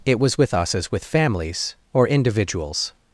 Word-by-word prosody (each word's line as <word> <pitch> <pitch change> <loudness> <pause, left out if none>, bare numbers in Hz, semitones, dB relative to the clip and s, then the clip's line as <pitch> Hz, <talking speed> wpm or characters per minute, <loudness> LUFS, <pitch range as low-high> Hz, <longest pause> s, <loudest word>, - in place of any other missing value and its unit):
It 130 -3 +2
was 135 -2 +2
with 145 -5 +3
us 85 0 +1
as 90 -3 -4
with 100 - -4
families 95 - -1 0.2
or 125 -2 +4
individuals. 105 - 0
110 Hz, 170 wpm, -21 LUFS, 85-135 Hz, 0.2 s, or